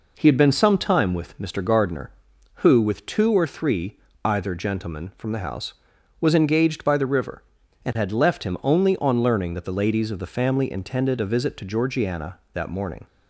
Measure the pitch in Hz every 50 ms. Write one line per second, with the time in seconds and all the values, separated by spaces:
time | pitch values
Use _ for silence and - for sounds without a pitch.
0 | _ _ _ - - 151 135 123 147 143 135 - - 214 202 190 - - 190 160
1 | 110 92 90 85 82 - - - 101 92 - 101 92 98 113 113 104 87 85 71
2 | 65 - - - _ _ _ _ _ _ _ - - 175 139 120 110 104 101 -
3 | _ - - - 214 226 226 190 170 147 - - 160 151 110 87 85 104 - _
4 | _ _ _ _ _ 110 107 101 92 101 90 87 - 104 98 92 - 87 80 76
5 | 82 98 - _ - 110 110 107 92 73 57 - - - - _ _ _ _ _
6 | _ _ _ _ - 160 156 160 156 143 151 160 160 160 156 - - 147 147 143
7 | 139 127 139 131 117 - - - _ _ _ _ _ _ _ _ _ 131 - 113
8 | 104 92 104 113 143 175 - - - 101 90 - - 135 151 180 196 190 190 -
9 | - 139 123 120 117 123 117 101 90 85 85 87 - 95 92 98 101 110 107 110
10 | 110 107 107 87 90 - - 127 123 131 135 135 135 - - 95 90 - - 123
11 | 131 135 131 120 107 95 113 123 127 - - - 104 92 104 113 123 135 - 131
12 | 110 92 87 82 76 87 92 _ _ _ _ 87 82 - 82 95 98 90 69 53
13 | - _ _ _ _